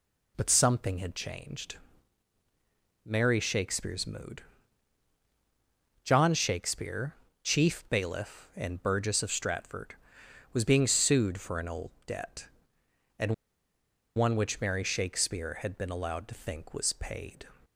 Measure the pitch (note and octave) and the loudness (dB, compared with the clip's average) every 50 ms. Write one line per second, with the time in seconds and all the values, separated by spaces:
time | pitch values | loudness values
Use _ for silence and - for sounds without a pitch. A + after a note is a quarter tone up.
0 | _ _ _ _ _ _ _ - A2+ - - - - B2 B2 A#2+ - G#2 F#2+ F2 | _ _ _ _ _ _ _ -4 2 4 6 6 6 6 4 2 0 -4 -4 -2
1 | F#2 F2+ - - - - F2+ F2 - - - - - - - - - _ _ _ | -4 -6 -6 -6 -8 -8 -8 -10 -10 -10 -10 -10 -10 -12 -14 -16 -16 _ _ _
2 | _ _ _ _ _ _ _ _ _ _ _ _ _ _ _ _ _ _ _ _ | _ _ _ _ _ _ _ _ _ _ _ _ _ _ _ _ _ _ _ _
3 | _ A2 G#2+ A2 A#2 B2 A#2+ G#2+ - - - G#2+ F#2 - - - - F#2+ F#2 - | _ -2 0 2 4 4 4 2 2 0 0 0 0 0 -4 -4 -4 -6 -6 -4
4 | - A2+ - - - - - - - - _ _ _ _ _ _ _ _ _ _ | -6 -6 -8 -10 -10 -12 -14 -14 -16 -20 _ _ _ _ _ _ _ _ _ _
5 | _ _ _ _ _ _ _ _ _ _ _ _ _ _ _ _ _ _ _ _ | _ _ _ _ _ _ _ _ _ _ _ _ _ _ _ _ _ _ _ _
6 | _ - C3 C3 D#3 E3+ D#3+ - - - F#2+ F2 - - - - G2+ F2+ F2+ G2+ | _ 4 6 6 6 6 4 2 2 0 0 -2 -2 -4 -4 -4 -6 -6 -4 -4
7 | A#2+ D3+ - - _ _ _ _ _ - - D3 D3+ E3+ - - - - - G#2 | -6 -6 -8 -14 _ _ _ _ _ 0 4 4 4 4 4 0 -4 0 0 0
8 | F#2 E2+ F2 F2 - - - - - - _ - A2+ F2 F2+ F2 - G2 F#2+ G2+ | 0 0 -4 -6 -6 -8 -10 -20 -20 -16 _ -6 -4 -4 -4 -2 0 0 0 2
9 | G#2 G#2+ G2+ - - G2+ - - - F#2+ E2+ F#2 - - - G2 G#2 - - _ | 0 0 0 0 -2 -2 -4 -4 -2 -2 -4 -4 -6 -10 -12 -12 -10 -12 -16 _
10 | _ - - - - - - - - _ - B2 A2 - C3+ C#3 C3+ A#2+ - - | _ -20 -20 -20 -20 -20 -20 -20 -20 _ -2 0 4 6 6 6 6 4 4 4
11 | - - C#3+ C3 A2 G2 F2 - - - F2+ E2+ E2 E2+ E2 F2 F#2 F2+ - _ | 4 6 6 6 6 2 0 -4 -6 -6 -4 -4 -4 -4 -6 -8 -8 -10 -14 _
12 | _ - G2 - - - _ - - - _ _ _ _ _ _ _ _ _ _ | _ -8 -6 -6 -8 -10 _ -16 -18 -18 _ _ _ _ _ _ _ _ _ _
13 | _ _ _ - A2 G#2 A2 _ _ _ _ _ _ _ _ _ _ _ _ _ | _ _ _ -4 -2 -2 -2 _ _ _ _ _ _ _ _ _ _ _ _ _
14 | _ _ _ A2+ A#2 A#2 A2+ G#2+ G#2 - - - A2 G2 F#2 F#2+ F#2 - - - | _ _ _ 2 2 4 4 2 0 0 -2 -4 -2 -2 0 0 -2 -2 -2 -2
15 | F#2+ F2+ - - - - G#2 F2 D#2+ D#2+ D#2 - - G#2 F#2+ - G2 F2+ F2+ F2+ | -2 -2 0 -2 -2 -2 -2 -6 -6 -6 -8 -6 -6 -6 -4 -4 -6 -4 -4 -4
16 | F2 E2 E2 E2+ - - - - - - D#2+ D#2+ E2 - - - - - - - | -4 -4 -4 -6 -8 -10 -14 -10 -8 -8 -8 -8 -10 -10 -8 -4 -4 -4 -4 -4
17 | - - - - - - - - - - - _ - _ _ | -8 -8 -8 -8 -10 -12 -14 -18 -20 -20 -20 _ -20 _ _